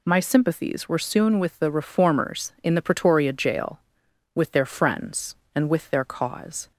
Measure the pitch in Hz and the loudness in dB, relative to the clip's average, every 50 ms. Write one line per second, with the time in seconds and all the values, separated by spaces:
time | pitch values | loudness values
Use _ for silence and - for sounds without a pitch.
0 | _ 175 175 185 185 - - 254 247 - 165 - - - - - - - 165 165 | _ 2 0 0 2 4 4 4 4 4 -2 -2 -6 -8 -6 -8 -6 -4 -4 -4
1 | - - - 214 214 220 220 196 180 165 - _ 160 151 147 156 147 - - - | -4 0 2 2 2 4 2 0 0 -2 -2 _ -2 -2 -2 -4 -6 -2 2 4
2 | 185 175 151 127 - - - - - - _ _ - 170 170 170 - - 175 - | 4 4 4 2 0 -2 -6 -10 -12 -12 _ _ -2 0 0 0 2 0 -2 2
3 | - 180 160 156 147 135 135 - - 131 113 - - - - _ _ _ _ _ | 4 4 4 4 2 0 -2 -2 -2 -2 -2 -2 -4 -6 -8 _ _ _ _ _
4 | _ _ _ _ _ _ _ 165 160 - - 143 131 - - - 170 139 104 - | _ _ _ _ _ _ _ -2 -2 2 2 0 0 0 0 0 0 0 0 -2
5 | - - - - - - - _ _ _ _ 143 151 151 165 156 - - - 139 | -8 -10 -10 -10 -10 -10 -16 _ _ _ _ -2 0 0 0 -2 -2 -2 -2 -2
6 | 131 - - - 131 123 - - - - 160 - - _ _ | -2 -4 -6 -6 -6 -6 -6 -10 -14 -12 -12 -12 -12 _ _